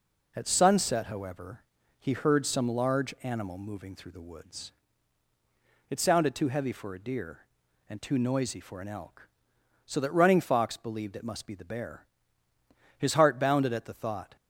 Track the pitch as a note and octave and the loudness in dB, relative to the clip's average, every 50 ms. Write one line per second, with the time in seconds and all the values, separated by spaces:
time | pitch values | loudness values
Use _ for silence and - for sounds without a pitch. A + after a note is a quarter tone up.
0 | _ _ _ _ _ _ _ A#2 A#2+ - - - F3+ F#3 G3+ F#3+ - - B2+ A#2 | _ _ _ _ _ _ _ -10 -4 -2 4 6 6 6 6 6 2 0 -2 -2
1 | - - A2 G2+ G2 F#2 F#2 - F2+ F#2 A2 - _ _ _ _ _ _ _ _ | -4 -6 -8 -8 -8 -10 -10 -12 -14 -16 -16 -16 _ _ _ _ _ _ _ _
2 | _ C#3+ B2+ - - D#3 D3 D3 C3 - - C#3 B2 A#2+ A#2 A#2+ B2 C3 C3 C#3 | _ -2 -2 2 4 4 4 4 2 0 -2 0 0 0 0 0 0 2 2 0
3 | C3+ - - _ - B2+ A#2+ A2+ G#2 F#2 F2 F#2+ G2+ G#2+ G#2 G2 - G2 F#2+ - | -2 -4 -8 _ -6 -6 -4 -4 -4 -6 -8 -8 -10 -10 -10 -10 -12 -14 -14 -14
4 | - F2+ F2 F#2 E2+ E2+ E2+ D#2 D#2+ - - - - - _ _ _ _ _ _ | -16 -16 -16 -14 -16 -14 -16 -16 -18 -16 -16 -16 -16 -16 _ _ _ _ _ _
5 | _ _ _ _ _ _ _ _ _ _ _ _ _ _ _ _ _ _ C#3 - | _ _ _ _ _ _ _ _ _ _ _ _ _ _ _ _ _ _ -6 -2
6 | - F#3 E3+ E3+ D#3 C#3 B2 - D#3+ C3+ B2+ D3 C#3 B2+ G#2+ - - G2+ F#2 F#2 | 2 4 4 4 4 2 0 0 -2 -2 -2 -2 -4 -4 -8 -8 -10 -12 -12 -10
7 | G2+ A#2 C3 B2 F2+ D#2+ D2+ - _ _ _ _ _ _ _ _ _ _ G#2+ G2+ | -10 -8 -6 -6 -8 -10 -12 -18 _ _ _ _ _ _ _ _ _ _ -14 -14
8 | - - D3 B2+ A#2+ B2 C3 C3+ C3 A2+ - F#2 - - G#2 F2+ F#2+ G#2 G#2 G2 | -6 -2 0 0 0 0 0 -2 -2 -4 -6 -12 -14 -14 -14 -14 -12 -10 -10 -12
9 | E2+ - _ - - _ _ _ _ _ _ _ _ _ _ _ _ - - D#3 | -12 -14 _ -20 -20 _ _ _ _ _ _ _ _ _ _ _ _ -6 -4 -2
10 | C3 C#3+ E3 E3+ E3+ F#3+ F#3+ F3+ - - C#3+ A#2 A2+ - - - - A#2 A2 A2 | -2 0 4 6 8 8 8 6 4 4 2 2 2 0 -4 -12 -10 -8 -8 -6
11 | G#2+ G2+ G2+ G#2+ A2+ A#2 G#2 - - - G#2 F2+ E2+ E2+ A2 A#2 A2+ D#2 D2 D2 | -8 -8 -10 -10 -10 -8 -10 -10 -10 -12 -14 -14 -12 -10 -8 -8 -8 -10 -12 -16
12 | _ _ _ _ _ _ _ _ _ _ _ _ _ _ _ _ _ _ _ _ | _ _ _ _ _ _ _ _ _ _ _ _ _ _ _ _ _ _ _ _
13 | D3 C3 - D3+ D#3 D3 B2 B2+ C#3 C3+ C#3+ C#3+ C3+ B2+ A#2 A2+ _ - G#2+ - | -2 0 6 6 6 6 6 2 2 2 4 2 2 0 -2 -4 _ -10 -14 -8
14 | - A2+ G#2+ F#2+ F2+ _ - _ _ | -6 -6 -6 -6 -10 _ -20 _ _